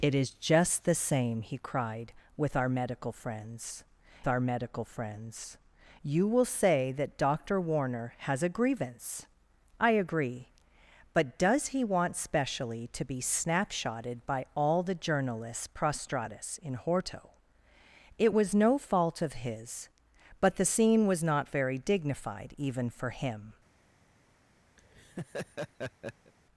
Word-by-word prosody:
"It 145 -1 +4
is 130 -6 +1
just 160 - +4
the 170 - +5
same," 120 -7 +1
he 125 +6 -9
cried, 115 -3 -5 0.2
"with 150 -2 -1
our 130 -1 +2
medical 125 -1 -3
friends 110 0 -9 0.4
our 125 0 +3
medical 120 -1 -2
friends. 110 +1 -10 0.4
You 160 +6 +2
will 245 +4 +5
say 160 - +3
that 140 0 -4
Doctor 150 +7 +1
Warner 130 -9 -2
has 140 -1 -2
a 175 - +3
grievance. 180 - -2 0.5
I 230 +1 +6
agree. 150 - 0 0.6
But 145 -7 +2
does 235 +11 +4
he 270 -1 -1
want 180 -6 +1
specially 130 -8 -2
to 160 - -5
be 135 -4 -7
snapshotted 120 - 0
by 135 -3 -2
all 155 +5 +3
the 190 +1 -2
journalists 125 -8 -3
prostratus 130 -7 -3
in 135 -6 -7
horto? 175 +9 -2 0.9
It 225 -1 +6
was 210 -2 +3
no 220 +6 +7
fault 175 - +1
of 145 -5 -2
his, 120 -2 -8 0.5
but 190 -1 +5
the 190 - +3
scene 225 +2 +6
was 185 -4 +2
not 150 -3 +2
very 130 -2 0
dignified 135 - -2
even 130 -4 -3
for 125 +2 -6
him. 110 -4 -7
140 Hz, 125 wpm, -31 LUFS, 120-175 Hz, 0.9 s, no